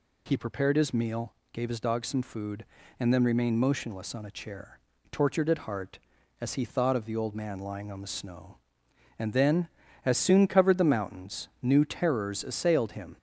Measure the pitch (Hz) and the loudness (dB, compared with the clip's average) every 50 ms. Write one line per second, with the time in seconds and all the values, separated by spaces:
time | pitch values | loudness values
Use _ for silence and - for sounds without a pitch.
0 | _ _ _ _ _ - 147 - - 117 - - 139 139 143 151 151 139 - 117 | _ _ _ _ _ -2 -2 -2 -2 -8 -4 0 0 2 4 2 2 2 0 -2
1 | 117 113 110 113 117 113 _ _ _ _ - - 120 117 120 110 - 117 113 120 | 0 0 -4 -6 -6 -8 _ _ _ _ -6 -6 -4 -4 -4 -2 -2 -2 -2 -2
2 | 117 - - 131 123 - - 113 104 104 104 104 113 _ _ - - - - _ | -4 -2 -4 -4 -4 -4 -8 -6 -6 -6 -6 -8 -12 _ _ -20 -20 -20 -8 _
3 | 123 120 127 127 123 120 117 120 120 120 113 113 127 135 139 - - 123 101 95 | 2 2 4 4 4 4 2 2 0 0 0 2 2 0 0 -2 -6 -10 -10 -10
4 | 92 - - 113 104 104 - - - 107 101 95 - - - _ _ _ _ _ | -10 -10 -10 -10 -10 -12 -12 -12 -12 -12 -12 -12 -14 -18 -20 _ _ _ _ _
5 | _ _ - - 147 139 - 175 151 156 165 147 - - 104 98 95 - - - | _ _ 0 2 2 2 2 0 2 2 0 0 -2 -6 -6 -6 -6 -8 -14 -20
6 | _ _ _ _ _ _ _ _ 120 117 - 139 123 - - 131 123 131 131 123 | _ _ _ _ _ _ _ _ -8 -6 -4 -4 -6 -2 -2 0 0 2 0 0
7 | 110 113 110 113 110 107 104 107 110 107 101 95 98 101 98 98 104 104 101 98 | -2 -4 -4 -4 -4 -4 -6 -6 -8 -8 -8 -8 -8 -8 -8 -8 -8 -10 -10 -10
8 | 98 98 - - - 95 87 87 87 87 95 _ _ _ _ _ _ _ _ _ | -10 -8 -10 -10 -10 -10 -14 -14 -16 -18 -20 _ _ _ _ _ _ _ _ _
9 | _ _ _ - 113 107 104 131 135 143 156 175 170 - _ _ _ - - - | _ _ _ -6 -6 0 2 4 4 4 4 2 0 -4 _ _ _ -20 -20 -2
10 | _ 135 123 - - - 190 196 202 190 - 196 180 190 185 180 180 156 127 110 | _ 0 0 2 4 6 6 6 6 8 6 6 6 6 4 4 4 4 4 2
11 | 101 - 95 92 92 98 - - - _ _ _ - 123 139 143 151 - - - | -2 -6 -8 -12 -12 -12 -12 -14 -14 _ _ _ 0 4 4 4 4 2 0 -2
12 | 185 170 135 113 101 101 101 - - 127 127 - - 175 165 139 117 110 - 113 | 0 0 2 0 -2 -2 -4 -6 -8 -8 -8 0 2 2 4 4 2 -2 -6 -10
13 | 92 113 - _ | -12 -12 -14 _